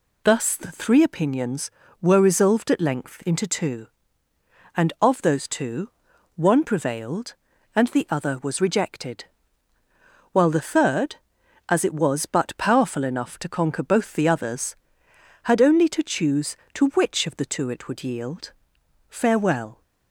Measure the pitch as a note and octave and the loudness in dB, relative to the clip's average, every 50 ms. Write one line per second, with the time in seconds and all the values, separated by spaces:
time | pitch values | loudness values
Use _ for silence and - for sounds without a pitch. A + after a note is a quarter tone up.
0 | _ _ _ _ _ G#3 A3 A3+ - - - - - - - - - - A3+ C#4+ | _ _ _ _ _ 2 2 2 0 -4 -6 -6 -10 -16 -14 -10 0 4 6 6
1 | E4 D4+ - - E3 C#3+ C3 C3 B2+ A#2+ C3 D3 - - _ _ _ _ _ _ | 4 4 0 -4 -4 -4 -2 -4 -4 -4 -6 -8 -8 -12 _ _ _ _ _ _
2 | - E3+ F#3+ G3 G3 G3 F3 - G3 F#3+ A3 A3 - - C#4 - E3+ D3 C3 B2 | 2 4 6 6 6 4 4 4 4 4 2 0 0 -2 -2 0 0 -4 -4 -4
3 | - - - - - F3+ E3+ D#3+ A3 F3+ - - F3 D3 B2 A2+ A2 _ _ _ | -8 -14 -20 -8 -4 -2 -2 -2 -2 -6 -4 -4 -4 -6 -6 -8 -12 _ _ _
4 | _ _ _ _ _ _ _ _ _ _ _ _ _ - _ - E3+ E3 - _ | _ _ _ _ _ _ _ _ _ _ _ _ _ -8 _ 0 0 0 2 _
5 | - B3+ C4 - - F3 C#3+ C3+ - - - - C#3+ A#2 A2+ C3+ G3 - _ _ | 2 2 2 2 0 0 0 0 -4 -10 -10 -8 -8 -8 -6 -8 -10 -10 _ _
6 | _ _ _ _ _ _ _ - D#3 F#3 A3+ C#4+ D#4+ - A3 E3 - C3 A#2 A2+ | _ _ _ _ _ _ _ 0 2 4 4 4 2 0 -2 -2 -2 -4 -6 -4
7 | A2+ A2+ D3+ G#3 A#3 - - _ _ _ _ _ _ _ _ G#3+ A#3+ A#3 - C#4+ | -8 -8 -8 -8 -10 -12 -18 _ _ _ _ _ _ _ _ 0 0 2 0 -2
8 | - _ D#3+ D3 - D3 C3+ B2+ - C#3 C3 - F#3+ G3 - G#3+ F3+ - - - | -2 _ -4 -4 -2 -4 -4 -4 -6 -6 -2 -2 -2 0 0 -2 -2 -2 -8 -14
9 | - C3 A#2 - - _ _ _ _ _ _ _ _ _ _ _ _ _ _ _ | -12 -12 -12 -14 -18 _ _ _ _ _ _ _ _ _ _ _ _ _ _ _
10 | _ _ _ _ _ _ _ F#3+ F3 E3 D#3 D#3+ - - - D#4+ D4 F3+ C3 D#3 | _ _ _ _ _ _ _ 2 2 4 2 0 -4 0 2 2 2 4 2 0
11 | F3 - - _ _ _ _ _ _ _ _ _ _ - F3 E3+ - F#3 D#3 D3 | -4 -4 -8 _ _ _ _ _ _ _ _ _ _ -2 -2 0 0 -2 0 0
12 | E3 C#3+ C3+ D3+ - - - F3 - - - - - G3 A3+ C4+ A#3 - - D3+ | 0 0 0 -2 -4 0 0 0 0 0 -6 -4 0 2 4 4 2 0 -2 -4
13 | C3+ C3 B2+ B2+ B2 - - - - F3 - - E3+ D#3+ D3 - C#3 _ F#3+ A3+ | -4 -2 -4 -4 -6 -8 -12 -14 -12 -8 -2 -2 -2 -2 -2 -4 -2 _ 2 0
14 | G3+ - - - D3+ E3 E3 - - A2+ A#2 B2+ - - - _ _ _ _ _ | 0 -2 -4 0 2 2 2 0 -2 -8 -8 -8 -8 -10 -10 _ _ _ _ _
15 | _ _ _ _ _ _ _ _ _ - A#3 G#3+ B3 C#4+ D#4 E4+ F4 D#4 - - | _ _ _ _ _ _ _ _ _ 0 4 4 6 4 6 4 2 2 0 -4
16 | D4+ - - - F3+ D3 C#3 D3 D3+ - - _ _ _ _ - - C#4 - F#4 | -4 -4 -4 -2 -2 0 0 0 -2 -4 -10 _ _ _ _ 0 0 2 2 0
17 | F#4 - - - - E3 - - C#3 _ - - C#3 B2 A#2+ - - - B2+ - | 0 0 -2 -6 -6 -6 -4 -6 -6 _ -4 -6 -4 -6 -6 -8 -8 -12 -10 -8
18 | - C3 B2 A#2 A#2 B2 D#3+ - - - _ _ _ _ _ _ _ _ _ _ | -8 -8 -6 -6 -6 -8 -10 -10 -14 -20 _ _ _ _ _ _ _ _ _ _
19 | _ _ - - - A#3 A3+ A3 G#3 F#3+ C#3+ A#2+ A2+ G#2+ A2+ _ _ _ _ _ | _ _ -8 -2 0 0 2 2 2 0 0 -2 -4 -10 -14 _ _ _ _ _
20 | _ _ | _ _